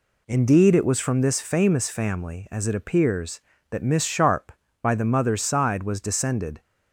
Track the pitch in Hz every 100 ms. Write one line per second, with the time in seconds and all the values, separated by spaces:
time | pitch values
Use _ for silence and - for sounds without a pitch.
0 | _ _ - 123 120 151 196 180 - 131
1 | - 127 131 131 - 156 196 147 - -
2 | 107 92 87 87 98 107 107 104 - 170
3 | 143 92 82 - _ _ _ 110 123 156
4 | - - 151 85 - - _ _ 117 113
5 | 113 131 120 107 - 143 131 101 98 101
6 | 104 - 131 120 82 76 _ _ _